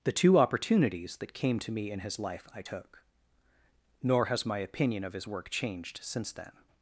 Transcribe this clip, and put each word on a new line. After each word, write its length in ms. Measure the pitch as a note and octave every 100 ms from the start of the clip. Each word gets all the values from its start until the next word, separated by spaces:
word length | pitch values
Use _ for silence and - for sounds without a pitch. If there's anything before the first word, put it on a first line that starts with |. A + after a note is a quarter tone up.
The 80 | -
two 280 | - F3+ F3+
opportunities 760 | B2 A#2 - A3 B2 F2+ F2+ -
that 160 | -
came 260 | - C3+ A#2
to 120 | -
me 200 | A2 G#2
in 80 | G2+
his 180 | G2+ -
life 300 | G2+ F#2 -
I 80 | G#2+
took, 420 | - F#2+ - - _ _ _ _ _ _ _ _ _ _
nor 240 | B2+ B2+
has 200 | A2+ A#2+
my 140 | A2+ G2+
opinion 440 | F#2+ - C#3 G#2
of 80 | F#2+
his 160 | F#2+ G#2+
work 240 | G2+ -
changed 520 | - A#2 F#2 E2+ -
since 280 | - A#2+ G#2+
then. 200 | - F2+ _ _ _